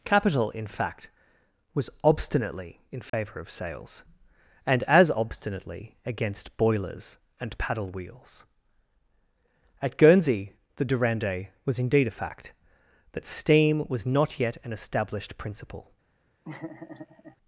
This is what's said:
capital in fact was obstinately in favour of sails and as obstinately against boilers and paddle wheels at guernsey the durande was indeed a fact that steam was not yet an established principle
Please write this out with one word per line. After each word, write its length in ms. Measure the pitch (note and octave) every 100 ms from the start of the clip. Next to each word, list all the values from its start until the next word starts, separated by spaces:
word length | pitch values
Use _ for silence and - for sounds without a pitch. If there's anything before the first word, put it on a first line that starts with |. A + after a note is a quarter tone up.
capital 460 | - G3+ G#3 C#3 G#2+
in 160 | A2 G#2+
fact 420 | - F#2 - - _ _ _ _ _ _
was 160 | D3+ B2 -
obstinately 800 | D3+ D#3 - C#3+ G2+ D#2+ F2 - _
in 100 | B2+
favour 380 | - A#2 G#2+ -
of 100 | E2
sails 540 | - F2 D2 - - - - - _ _ _
and 180 | - B2+
as 260 | B2+ D#3 E3
obstinately 880 | A#2 A2+ - G#2+ F#2+ - F2 G#2+ _
against 500 | B2+ A2 A2 G2 - -
boilers 600 | A2+ A2 F2+ E2 - - _ _
and 180 | A#2 -
paddle 320 | - A#2 F#2+
wheels 560 | F#2 F2+ - - - - _ _ _ _ _ _ _ _ _ _ _ _ _
at 160 | C3+ -
guernsey 560 | D3+ F#3+ D#3 G#2+ G2+ _ _
the 100 | -
durande 640 | B2+ B2+ A#2 A2+ G#2 F#2 F#2+ _
was 140 | - B2
indeed 280 | B2 C#3+ A#2
a 40 |
fact 440 | - F2 - - _ _ _ _ _ _
that 140 | - -
steam 600 | - - D#3 D3+ D3+ -
was 180 | B2+ A2
not 340 | C#3 D3+ -
yet 180 | A#2 -
an 80 | A#2+
established 680 | A2 - A#2+ G#2+ G#2 - -
principle 540 | A2 G2+ - - - _ _ _ _ _ - C#3+ D#4+ - - - - - D4 _